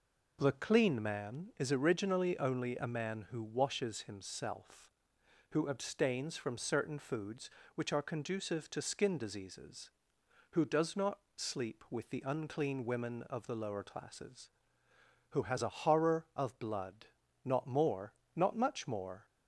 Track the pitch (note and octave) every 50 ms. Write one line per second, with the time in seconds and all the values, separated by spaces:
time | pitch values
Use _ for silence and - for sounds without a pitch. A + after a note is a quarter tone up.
0 | _ _ _ _ _ _ _ - C#3 C#3 C3+ - - - G#3+ A#3+ A3+ G3 C3+ A2+
1 | G#2+ G#2 G#2 G#2 G#2 G#2 A#2+ D3 F3+ A3 - - C#3+ B2 C#3+ B2+ C#3 E3 F3+ F3
2 | G#3 G3 F#3 F#3 F3+ F3+ F3 - C#3+ C3 C3 B2+ B2 B2 B2 - - A#2+ A#2 A#2
3 | A2+ A2 A2 A2 G2+ - B2 A#2 A2 A2 A2 B2 C3+ C3+ - - C3+ A#2 G#2 -
4 | - - G#2 G2 - - - - B2+ A2 - G2+ - - - - - _ _ _
5 | _ _ _ _ _ _ - - _ _ - D#3 D#3 C#3+ C3+ - - - - -
6 | D#3 C3 B2 B2+ C3+ D#3+ - - - C#3 A#2+ A2+ - - D#3 C#3+ - - D3+ C#3+
7 | - - C3+ A2+ G2 G2+ A#2 - - - - - - - _ - D#3 - - D3
8 | D3 - F3 D#3 C#3+ - F#3 G3 - - F3 D#3+ D3 - - D3+ - - - -
9 | G3+ G3+ F#3 C#3 A2+ G#2 G2 G2+ F#2+ F#2 - - - D2+ - - - - _ _
10 | _ _ _ _ _ _ _ - _ _ - E3+ D3+ - - D3+ E3 D#3+ - G3
11 | G3 G3+ - _ _ _ _ - - - - E3 B2 A2 - _ - - A#2+ A#2
12 | G#2+ _ - B2 A#2 C3+ C#3+ D#3+ D#3 C#3+ - E3 D3 C#3 C3+ C3 A#2+ A2+ B2 A#2+
13 | A#2+ A#2+ A#2+ A#2 - - C#3 A#2 - - A#2+ A2+ A2 G#2 G2+ G2+ F#2+ - - -
14 | - G2 - - - - B2+ - - - _ _ _ _ _ _ _ _ _ _
15 | - _ _ _ _ _ - D3+ A#2 G#2+ C3 A#2+ A#2 G#2 - - - E3 D#3 D#3+
16 | D#3+ E3 D#3+ D#3+ D#3+ _ _ - C#3 A#2+ - _ B2 A2 G#2+ G2 F#2 F#2+ F#2+ A2
17 | - - _ _ _ _ _ _ _ B2+ C3 - - C3+ B2 C#3+ D#3+ D3 G#2 F#2+
18 | G2 G#2+ _ _ _ _ _ E3 F3+ G3+ - A3 A#3+ D4 D4 - - - A#2+ G2
19 | F#2 F#2 F#2 G#2 - _ _ _ _